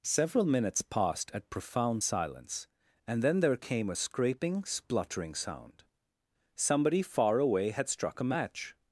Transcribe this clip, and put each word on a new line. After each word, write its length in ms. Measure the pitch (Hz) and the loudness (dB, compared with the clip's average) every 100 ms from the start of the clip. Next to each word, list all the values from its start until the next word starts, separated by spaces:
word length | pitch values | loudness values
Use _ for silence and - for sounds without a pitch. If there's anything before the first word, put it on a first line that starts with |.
Several 420 | - - 160 254 | 0 0 2 2
minutes 360 | 185 131 104 - | 4 2 2 -2
passed 480 | - 110 92 85 - | -4 0 2 0 -6
at 200 | 104 - | -10 -8
profound 520 | 101 - 123 120 113 | -10 -4 0 0 0
silence, 640 | - 98 80 64 64 - - _ _ _ | 0 -2 -2 -6 -12 -12 -12 _ _ _
and 160 | - 117 | -4 2
then 200 | 127 185 | 2 4
there 160 | 160 127 | 2 2
came 320 | - 120 104 | -2 -2 -2
a 80 | 87 | -4
scraping, 680 | - - 123 131 170 190 | -4 0 0 0 -2 -4
spluttering 720 | 190 - _ 113 87 - 82 | -6 -10 _ -2 -2 -6 -6
sound. 500 | 78 - 73 58 - _ _ _ _ _ _ _ | -6 -8 -10 -14 -20 _ _ _ _ _ _ _
Somebody 480 | - - 143 151 180 | -6 0 4 4 2
far 380 | 185 - 107 113 | 0 2 4 6
away 320 | 139 95 101 | 4 4 2
had 180 | 110 135 | -2 -4
struck 300 | - 82 - | -2 -4 -2
a 40 | |
match. 520 | 127 131 113 - - - _ | -2 -2 -4 -8 -14 -16 _